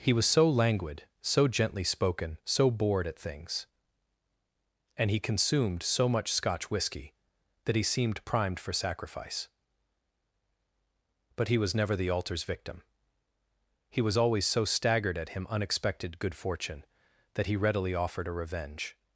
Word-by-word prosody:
He 130 Hz, -, +5 dB
was 115 Hz, -2 st, +4 dB
so 160 Hz, +1 st, +7 dB
languid, 110 Hz, -, +1 dB, 0.2 s
so 140 Hz, 0 st, +5 dB
gently 110 Hz, -5 st, 0 dB
spoken, 85 Hz, -3 st, -1 dB
so 135 Hz, -2 st, +4 dB
bored 105 Hz, -5 st, 0 dB
at 80 Hz, -, -8 dB
things. 75 Hz, +4 st, -6 dB, 1.3 s
And 110 Hz, -3 st, +2 dB
he 110 Hz, -, +1 dB
consumed 105 Hz, -, +2 dB
so 125 Hz, -1 st, +4 dB
much 115 Hz, -3 st, +1 dB
Scotch -, -, 0 dB
whiskey -, -, -3 dB, 0.5 s
that 115 Hz, -, 0 dB
he 110 Hz, -, +2 dB
seemed 115 Hz, -1 st, 0 dB
primed 100 Hz, -7 st, -1 dB
for -, -, -8 dB
sacrifice. -, -, -4 dB, 1.9 s
But 115 Hz, -2 st, -1 dB
he 120 Hz, -1 st, +4 dB
was 105 Hz, -3 st, 0 dB
never 105 Hz, -1 st, +1 dB
the 95 Hz, -1 st, -2 dB
altar's 90 Hz, -2 st, -2 dB
victim. -, -, -8 dB, 1.1 s
He -, -, 0 dB
was 110 Hz, -1 st, +1 dB
always 115 Hz, -6 st, +4 dB
so 115 Hz, -2 st, +3 dB
staggered 105 Hz, -4 st, +2 dB
at 80 Hz, +2 st, -8 dB
him 95 Hz, -, -5 dB
unexpected 95 Hz, -4 st, -2 dB
good -, -, -4 dB
fortune 70 Hz, -, -6 dB, 0.5 s
that 105 Hz, -, 0 dB
he 105 Hz, +2 st, -1 dB
readily 100 Hz, -3 st, +1 dB
offered 90 Hz, -1 st, -3 dB
a -, -, -4 dB
revenge. 85 Hz, -2 st, -7 dB
105 Hz, 145 wpm, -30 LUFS, 90-115 Hz, 1.9 s, so